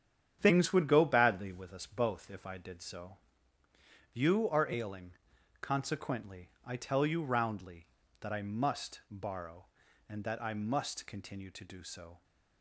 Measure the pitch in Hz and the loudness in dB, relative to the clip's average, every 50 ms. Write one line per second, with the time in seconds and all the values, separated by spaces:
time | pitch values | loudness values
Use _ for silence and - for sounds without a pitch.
0 | _ _ _ _ _ _ _ _ - 202 175 180 170 - - 185 160 135 147 151 | _ _ _ _ _ _ _ _ 6 8 8 8 6 6 4 2 6 8 8 8
1 | 165 143 127 120 120 120 101 90 104 98 90 90 95 90 95 90 - - - 123 | 8 8 6 8 8 6 6 2 -6 -8 -8 -10 -12 -12 -12 -14 -14 -10 0 2
2 | 120 113 95 - - - 98 92 - 95 92 92 87 95 90 85 - - - 87 | 2 2 2 -4 -10 -14 -14 -10 -10 -10 -10 -10 -10 -12 -12 -10 -12 -10 -10 -10
3 | 87 92 98 - _ _ _ _ _ _ _ _ _ _ _ _ _ - - - | -12 -12 -16 -20 _ _ _ _ _ _ _ _ _ _ _ _ _ -20 -20 -20
4 | _ _ _ 117 131 160 190 220 226 - 156 151 151 - - 120 113 101 98 92 | _ _ _ 0 2 4 4 4 2 2 2 2 2 2 -2 -4 -4 -6 -8 -10
5 | 90 90 87 _ _ _ _ _ _ _ _ _ - - 139 135 131 - 156 - | -12 -16 -18 _ _ _ _ _ _ _ _ _ -2 0 0 0 0 -2 -6 -4
6 | - - 135 110 107 101 95 90 90 - _ _ _ 123 127 120 - - 139 135 | -2 -4 -4 -4 -6 -10 -14 -14 -16 -20 _ _ _ -8 -8 -8 -4 0 2 2
7 | 147 151 160 170 156 131 123 120 117 113 110 92 92 90 87 85 82 _ _ _ | 2 2 0 -2 -2 0 2 2 2 2 -2 -4 -8 -12 -16 -18 -20 _ _ _
8 | _ _ _ _ - 107 104 104 101 101 104 113 135 143 - - - - - - | _ _ _ _ -8 -6 -4 -4 -4 -4 -2 0 0 0 0 -2 -8 -12 -14 -18
9 | _ _ 104 95 95 104 95 92 87 82 82 90 92 _ _ _ _ _ _ _ | _ _ -12 -8 -6 -6 -6 -6 -8 -10 -12 -16 -20 _ _ _ _ _ _ _
10 | _ - 104 104 101 110 113 - 117 110 110 104 104 110 131 143 139 - - - | _ -10 -10 -6 -4 -4 -4 -2 -4 -4 -4 -2 -2 0 0 -2 -2 -4 -10 -10
11 | - - - 101 95 - 98 98 95 95 - - 98 87 95 92 87 - - 92 | -12 -10 -12 -12 -12 -10 -12 -12 -12 -12 -14 -16 -16 -14 -14 -14 -14 -14 -14 -14
12 | 85 85 85 85 _ _ _ _ _ _ _ _ | -14 -16 -18 -20 _ _ _ _ _ _ _ _